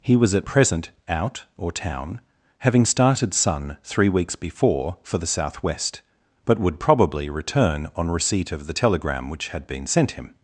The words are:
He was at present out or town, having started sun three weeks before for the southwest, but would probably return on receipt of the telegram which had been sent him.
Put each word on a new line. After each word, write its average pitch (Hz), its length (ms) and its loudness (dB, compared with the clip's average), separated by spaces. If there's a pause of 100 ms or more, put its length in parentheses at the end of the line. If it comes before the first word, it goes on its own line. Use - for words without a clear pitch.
He 123 140 4
was 117 180 6
at 98 140 0
present 90 460 2 (180)
out 87 360 -2 (120)
or 87 140 -4
town, 78 500 -8 (380)
having 120 260 4
started 127 500 2
sun 71 500 -2
three 101 280 2
weeks 90 240 0
before 85 680 -2
for - 140 -6
the 82 160 -4
southwest, - 680 -6 (420)
but 113 140 2
would 87 200 0
probably 73 520 2
return 76 680 0
on 82 140 -2
receipt 85 420 -2
of 73 140 -10
the 80 80 -8
telegram 73 560 0
which 78 200 -8
had 76 160 -8
been 69 220 -8
sent 151 240 2
him. 62 200 -14 (140)